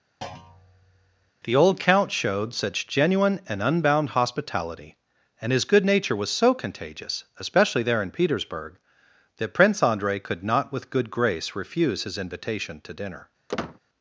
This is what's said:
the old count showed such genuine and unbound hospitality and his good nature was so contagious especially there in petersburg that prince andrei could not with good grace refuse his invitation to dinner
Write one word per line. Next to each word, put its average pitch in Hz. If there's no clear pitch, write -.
the 120
old 175
count 190
showed 107
such -
genuine 190
and 98
unbound 151
hospitality 85
and 113
his 131
good 202
nature 196
was 101
so 247
contagious -
especially 151
there 113
in 92
petersburg 90
that 110
prince 202
andrei 101
could 92
not 120
with 135
good 123
grace 107
refuse 107
his 92
invitation 95
to -
dinner 92